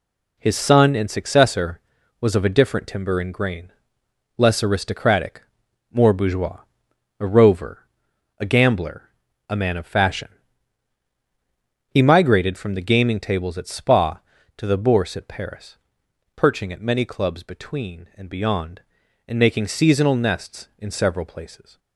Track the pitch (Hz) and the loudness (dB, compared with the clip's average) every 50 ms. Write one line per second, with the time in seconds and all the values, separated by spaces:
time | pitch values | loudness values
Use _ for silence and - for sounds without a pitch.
0 | _ _ _ _ _ _ _ _ _ 110 101 - - - 143 139 139 139 139 110 | _ _ _ _ _ _ _ _ _ -2 -2 -2 2 4 4 6 6 4 2 -2
1 | 107 104 - 110 - - - 143 135 - - 98 87 82 85 _ _ _ _ _ | -6 -6 -8 -10 -10 0 4 4 4 4 2 -4 -6 -6 -8 _ _ _ _ _
2 | _ _ _ _ - 113 95 107 95 101 95 135 135 - - 104 - - - 101 | _ _ _ _ -4 -2 0 0 0 2 4 2 2 2 0 -8 -8 -8 -10 -8
3 | 95 95 92 90 90 92 90 - 104 95 87 85 90 90 _ _ _ _ _ _ | -6 -4 -4 -4 -4 -6 -6 -6 -6 -6 -6 -10 -16 -20 _ _ _ _ _ _
4 | _ _ _ _ _ _ _ - 120 117 107 - 117 101 101 92 - - 104 - | _ _ _ _ _ _ _ 2 2 2 2 2 -2 -2 -2 -2 -4 -8 -10 -2
5 | - 123 104 92 - - _ - _ _ _ _ _ _ _ _ _ _ - 120 | 0 0 0 0 -2 -6 _ -20 _ _ _ _ _ _ _ _ _ _ 0 4
6 | 120 110 98 92 101 92 90 92 90 - - - _ _ _ _ _ _ _ _ | 4 4 4 2 -2 -2 -2 -4 -6 -8 -8 -14 _ _ _ _ _ _ _ _
7 | _ _ _ _ 104 95 101 117 117 104 95 87 76 53 50 _ _ _ _ _ | _ _ _ _ -8 2 4 6 8 8 6 4 -6 -14 -16 _ _ _ _ _
8 | _ _ _ _ _ _ _ _ 107 98 - 123 127 127 117 90 85 76 - - | _ _ _ _ _ _ _ _ -4 0 2 4 4 4 2 0 -4 -8 -10 -14
9 | _ _ _ _ _ _ _ _ _ - 107 104 98 90 87 85 82 _ - 107 | _ _ _ _ _ _ _ _ _ -6 -4 -2 -2 -4 -4 -6 -10 _ 0 0
10 | 95 92 - - - - _ _ _ _ _ _ _ _ _ _ _ _ _ _ | 0 0 -2 -6 -14 -14 _ _ _ _ _ _ _ _ _ _ _ _ _ _
11 | _ _ _ _ _ _ _ _ _ _ _ _ _ _ _ _ _ _ _ 139 | _ _ _ _ _ _ _ _ _ _ _ _ _ _ _ _ _ _ _ 2
12 | 127 139 156 180 185 135 110 92 87 95 92 - - 104 98 92 87 92 117 120 | 4 6 6 4 6 4 2 2 2 -2 -6 -6 -8 -8 -6 -6 0 0 2 2
13 | 120 120 113 101 - - 98 92 90 90 85 90 87 - - - - - 131 101 | 2 0 -2 -4 -4 -4 -4 -4 -4 -6 -8 -10 -12 -12 -16 -10 0 2 2 4
14 | 85 80 78 - _ _ _ _ _ _ _ - - 101 101 95 104 127 120 101 | 2 0 -4 -10 _ _ _ _ _ _ _ -10 -2 -2 -2 0 2 2 2 2
15 | 90 - - - - - - - 98 - - - - - _ _ _ _ _ _ | 0 -2 -10 -14 -14 -14 -14 -12 -12 -12 -14 -18 -20 -20 _ _ _ _ _ _
16 | _ _ _ _ _ _ _ - - 147 - - 107 92 90 - 104 117 120 123 | _ _ _ _ _ _ _ 0 0 0 0 -2 -10 -10 -12 -8 -4 -2 -2 -2
17 | 123 - - - 101 90 82 87 - - 90 _ - - - 147 120 92 85 85 | -4 -6 -4 -4 -4 -4 -4 -6 -14 -16 -16 _ -14 -10 -10 -8 -8 -10 -12 -16
18 | 87 _ _ - 98 87 87 90 101 110 104 87 80 82 85 - _ _ _ _ | -20 _ _ -20 -16 -12 -8 -4 -2 -2 -2 -2 -4 -8 -14 -20 _ _ _ _
19 | _ _ _ _ _ - 117 117 117 113 - 113 107 98 - - 160 160 147 131 | _ _ _ _ _ -8 0 2 2 2 2 0 -6 -6 -2 2 2 2 4 4
20 | 147 143 135 120 117 113 - - - - - - - _ _ _ 104 101 - - | 2 0 0 0 0 -2 -2 -4 -6 -18 -20 -20 -20 _ _ _ -12 -12 -4 -2
21 | 110 95 87 90 82 - - 82 82 - - _ - _ _ _ _ _ _ | -2 -2 -2 -4 -10 -10 -12 -16 -16 -16 -20 _ -20 _ _ _ _ _ _